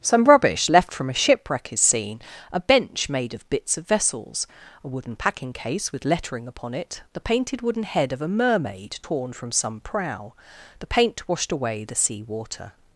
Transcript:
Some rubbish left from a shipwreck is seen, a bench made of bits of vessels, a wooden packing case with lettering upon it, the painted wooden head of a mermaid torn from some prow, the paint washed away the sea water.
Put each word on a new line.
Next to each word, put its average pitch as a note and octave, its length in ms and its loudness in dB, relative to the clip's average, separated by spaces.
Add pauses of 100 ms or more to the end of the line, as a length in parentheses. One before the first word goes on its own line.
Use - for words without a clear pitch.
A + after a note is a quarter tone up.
Some A#3 200 4
rubbish A#3+ 480 8
left F3 240 6
from C3 160 -4
a B2+ 40 -6
shipwreck - 600 2
is - 80 0
seen, G#2+ 400 0 (320)
a F3+ 60 0
bench - 500 2
made B2+ 240 -2
of - 160 -14
bits - 260 -2
of E3 100 -10
vessels, - 600 -2 (360)
a C#3+ 60 -12
wooden B2+ 260 -6
packing C3 380 -4
case C#3+ 400 -6
with C#3 140 -8
lettering C3+ 420 -2
upon A#2+ 260 -10
it, - 280 -10 (100)
the - 80 -8
painted B3 400 -2
wooden A3+ 240 -2
head C#3+ 300 0
of B2+ 80 -6
a D#3 60 -4
mermaid F3+ 720 0
torn B2+ 320 -4
from A#2+ 180 -10
some A2 280 -4
prow, A#2+ 560 -6 (460)
the - 60 -10
paint - 400 0
washed - 240 -2
away A2+ 320 -2
the G#2+ 120 -10
sea G#2+ 260 0
water. A2 520 -10 (220)